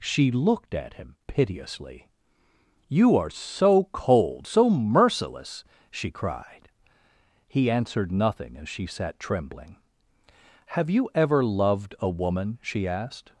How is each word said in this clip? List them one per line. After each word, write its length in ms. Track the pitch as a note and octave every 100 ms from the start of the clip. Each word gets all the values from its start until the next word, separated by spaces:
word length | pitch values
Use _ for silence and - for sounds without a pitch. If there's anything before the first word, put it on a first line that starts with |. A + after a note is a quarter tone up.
She 280 | - - C3+
looked 420 | B2 F3 A#3 _
at 220 | D#2 C2
him 200 | - - - -
piteously. 800 | - A#2 D#2 - - C2 C2 _ _ _ _ _ _ _ _ _
"You 260 | C#3+ A#3+
are 140 | C3 D#2
so 560 | - - - G3 G3 F#3+
cold, 540 | - - B2 E2 C2
so 260 | - - B3
merciless!" 920 | E3 G#2+ C#3 A#3+ - C2+ C2 - - _ _ _
she 180 | - F2+
cried. 600 | - F#2 B1 - - - _ _ _ _ _ _ _ _
He 200 | C#3 B2
answered 420 | A#2+ A#2 A#2 F#2
nothing, 440 | F#2 G#2+ - - B1+
as 120 | D#2
she 180 | - F2+
sat 320 | - E2+ -
trembling. 580 | - F#2+ - - E2+ - _ _ _ _ _ _ _ _ -
"Have 240 | - D#3+
you 180 | G#3+ C4
ever 280 | D#3+ D#3 C#3+
loved 520 | B2 G2 G2+ G2+ G2+ -
a 120 | F#2+
woman?" 480 | E2+ F2+ F2+ G2+ A#2
she 260 | - G#2+ F#2+
asked. 460 | F2+ A#2+ - _ _